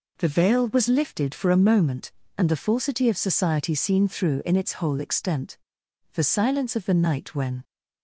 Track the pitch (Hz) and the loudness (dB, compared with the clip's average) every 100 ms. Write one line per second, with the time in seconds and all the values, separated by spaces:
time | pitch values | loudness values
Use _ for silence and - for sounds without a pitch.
0 | _ _ 160 160 185 247 240 254 240 254 | _ _ 0 2 2 2 2 0 2 0
1 | 302 - 139 - 185 180 196 220 156 127 | 0 -2 -4 0 2 4 4 4 2 -2
2 | - - - - 165 156 - 240 - 254 | -10 -20 -14 -2 0 0 0 -2 -2 0
3 | 254 196 196 - 175 156 - 151 - 190 | 0 0 -4 -2 0 0 -2 -4 0 2
4 | 196 - 170 135 175 190 185 - 165 139 | 0 0 -2 0 0 0 -2 -4 -2 -2
5 | 147 - - 147 160 - _ _ _ _ | -4 -4 -2 -4 -6 -14 _ _ _ _
6 | _ - 156 - 226 277 254 226 196 175 | _ -4 -2 0 0 0 -2 -4 0 2
7 | 165 143 - 143 131 127 - _ _ _ | 2 -2 -4 -4 -4 -6 -10 _ _ _